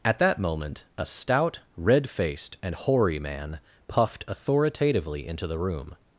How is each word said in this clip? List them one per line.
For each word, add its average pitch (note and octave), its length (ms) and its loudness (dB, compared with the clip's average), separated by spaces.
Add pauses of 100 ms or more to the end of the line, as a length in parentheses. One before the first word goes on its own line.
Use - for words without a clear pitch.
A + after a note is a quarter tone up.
At A2 160 2
that F#3 220 2
moment D#2 460 -4 (120)
a - 80 -4
stout, - 540 0 (160)
red B2 320 4
faced, - 560 -4
and - 100 -4
hoary G#2 460 2
man C#2+ 400 -8 (280)
puffed - 420 0
authoritatively C3+ 1000 0
into E2 180 -6
the D#2+ 140 -4
room. D#2 360 -4 (240)